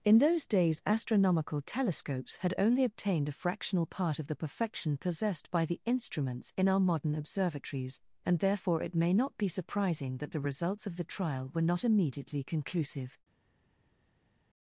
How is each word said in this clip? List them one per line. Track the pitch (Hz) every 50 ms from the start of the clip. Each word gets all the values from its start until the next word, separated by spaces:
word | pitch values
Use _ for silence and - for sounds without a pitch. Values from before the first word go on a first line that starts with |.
| _
In | 208 214
those | 226 269 311 349 330 -
days | - 220 185 175 165 160 - _
astronomical | - 214 226 - - 226 202 190 190 180 160 156 - 151 147
telescopes | - - - 247 269 214 - - - - 135 131 - - -
had | - - 170 -
only | - 196 226 247 262 262
obtained | 226 _ - - 202 185 156 143 147
a |
fractional | 147 - - 175 190 - - - - 175 165
part | - - - 185 165 147
of | - 143
the | - 151
perfection | - 160 147 - - 233 220 - - - 151 147
possessed | 139 - 180 165 - 220 214 175 - - -
by | - 170 165
the | 151 170 - _
instruments | 240 247 254 - - - 156 139 131 123 123 - - -
in | - 185
our | 190 190 196
modern | 190 185 170 151 - 151 151
observatories, | 156 151 - - 196 190 175 147 143 - - - 135 127 127 - - - - - - _
and | 185 180 160
therefore | - 190 202 190 - 185 170 160
it | - - -
may | 165 170 170 185
not | 202 254 - _
be | - 214
surprising | 185 - - 175 - - 202 202 185 160 - 139 131 131
that | 127 147 -
the | - 151
results | 139 143 135 - 170 175 202 208 -
of | 202 170
the | 180 165
trial | - - - 185 160 139 131 131 131 -
were | 165
not | 165 165 175 175 -
immediately | 233 220 208 180 143 - 143 139 - - 143 135
conclusive. | - 165 156 147 - - 175 151 - - 139 127 131 - _ _ _ _ _ _ _ _ _ _ _ _ _ _ _ _ _ _ _ _ _ _ _ _ _ _ _ _ _